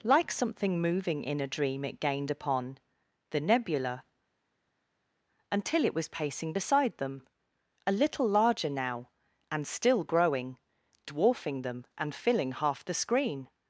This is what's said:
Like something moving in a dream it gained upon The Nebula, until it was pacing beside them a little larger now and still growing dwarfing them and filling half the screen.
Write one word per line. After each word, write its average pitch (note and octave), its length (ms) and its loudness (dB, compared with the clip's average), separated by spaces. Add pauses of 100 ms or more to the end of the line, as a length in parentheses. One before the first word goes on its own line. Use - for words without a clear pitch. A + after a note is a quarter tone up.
Like C#4+ 280 4
something F#3+ 500 0
moving E3+ 420 0
in D3 160 -2
a C#3 80 -2
dream C#3 380 -2
it - 140 -8
gained C#3+ 320 -2
upon C3+ 480 -4 (500)
The D3+ 100 -2
Nebula, D3 640 0 (1500)
until A#3 340 0
it - 80 2
was D#3+ 140 -2
pacing D#3+ 460 -4
beside B3 440 0
them C3+ 300 -6 (600)
a G3 40 2
little B3+ 360 2
larger G#3+ 420 4
now B2+ 400 -4 (420)
and D3+ 160 -2
still A#3+ 360 2
growing C#3+ 540 2 (480)
dwarfing D3 560 0
them B2 240 -6 (120)
and D3 160 -4
filling D#3+ 400 0
half C#3+ 300 0
the F3+ 100 -6
screen. F3 540 -2 (220)